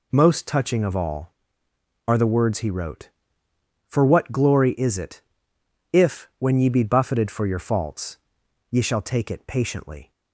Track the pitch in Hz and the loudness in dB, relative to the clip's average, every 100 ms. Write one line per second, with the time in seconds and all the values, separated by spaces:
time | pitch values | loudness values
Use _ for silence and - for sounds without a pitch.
0 | _ 131 165 165 - 143 123 117 104 92 | _ 4 4 4 -2 -4 -2 -2 -2 -2
1 | 82 76 82 _ _ _ _ _ _ _ | -4 -6 -12 _ _ _ _ _ _ _
2 | - 117 113 117 117 107 113 92 82 65 | -2 2 2 2 0 0 -4 -4 -6 -10
3 | - _ _ _ _ _ _ _ _ 143 | -20 _ _ _ _ _ _ _ _ 0
4 | 135 170 - 123 143 139 131 - 127 95 | 4 4 0 0 2 4 2 0 -4 -4
5 | 80 - _ _ _ _ _ _ _ 175 | -8 -14 _ _ _ _ _ _ _ 2
6 | 170 - - _ 131 131 131 123 113 123 | 2 0 -20 _ 0 2 2 2 2 0
7 | 131 120 104 - 104 92 - 104 76 - | 2 -2 -2 -2 -4 -4 -2 -4 -4 -10
8 | - - _ _ _ _ _ 123 113 113 | -16 -16 _ _ _ _ _ -2 0 -4
9 | - 127 110 92 - 131 117 90 - 76 | -4 -6 -4 -10 -6 -4 -4 -6 -12 -16
10 | - _ _ | -18 _ _